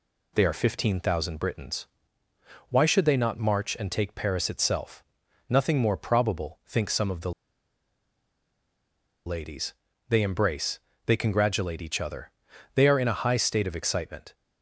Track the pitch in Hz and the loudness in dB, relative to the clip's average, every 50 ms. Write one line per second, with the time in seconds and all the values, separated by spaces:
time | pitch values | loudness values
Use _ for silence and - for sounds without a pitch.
0 | _ _ _ _ _ _ _ 107 98 82 80 - - 117 - - - 110 95 90 | _ _ _ _ _ _ _ 2 2 2 2 2 0 0 0 0 0 0 0 0
1 | - 98 87 82 80 82 80 78 - 92 - - 69 - - - - _ _ _ | 0 0 0 0 -2 -4 -4 -4 -4 -4 -4 -6 -10 -10 -10 -12 -12 _ _ _
2 | _ _ _ _ _ _ _ _ _ - - - - _ 120 127 151 156 - 196 | _ _ _ _ _ _ _ _ _ -20 -20 -20 -12 _ 2 2 4 4 4 4
3 | 160 147 139 127 120 117 - - 110 104 104 101 101 - - - 107 95 - - | 4 4 2 4 2 0 0 0 0 2 2 0 -2 -4 -6 -6 -6 -4 0 -2
4 | 104 98 _ - - 104 95 90 - - 90 - - - 101 78 - - - - | -2 -2 _ -4 -2 -2 -2 0 -2 -4 -4 -2 -2 0 0 -2 -4 -10 -16 -20
5 | _ _ _ _ _ _ _ _ _ _ 120 135 - - 156 139 120 107 98 - | _ _ _ _ _ _ _ _ _ _ 2 2 2 2 0 2 2 2 0 0
6 | - - 120 120 123 117 92 - 78 71 - _ _ _ - 117 104 - - - | 0 2 2 4 4 2 0 -2 -6 -10 -10 _ _ _ -2 -2 0 0 -2 -2
7 | 107 98 92 85 80 92 85 _ _ _ _ _ _ _ _ _ _ _ _ _ | 0 -2 -2 -4 -4 -6 -6 _ _ _ _ _ _ _ _ _ _ _ _ _
8 | _ _ _ _ _ _ _ _ _ _ _ _ _ _ _ _ _ _ _ _ | _ _ _ _ _ _ _ _ _ _ _ _ _ _ _ _ _ _ _ _
9 | _ _ _ _ _ 87 87 82 78 78 76 65 - - - _ _ _ _ _ | _ _ _ _ _ -6 -6 -6 -6 -8 -10 -10 -10 -12 -12 _ _ _ _ _
10 | _ _ 117 113 104 98 92 95 107 92 76 71 - - - - _ _ _ _ | _ _ 0 2 2 0 0 0 0 0 0 -2 -6 -8 -8 -10 _ _ _ _
11 | _ - 117 - - 110 92 104 104 104 - - 95 87 85 78 80 80 - - | _ 0 2 2 2 0 2 4 2 2 2 -2 -2 -4 -4 -6 -6 -6 -4 -4
12 | 85 73 73 65 58 - _ _ _ _ - - - _ _ 135 139 143 143 131 | -4 -4 -6 -10 -12 -16 _ _ _ _ -20 -20 -20 _ _ 4 6 6 6 4
13 | 127 120 101 - - 123 127 120 - - - 110 101 92 80 82 - - - 92 | 2 0 0 0 0 0 0 0 0 0 0 0 -2 0 -4 -4 -4 -2 -2 -2
14 | 80 - 80 71 _ - _ _ _ _ _ _ | -4 -6 -12 -14 _ -20 _ _ _ _ _ _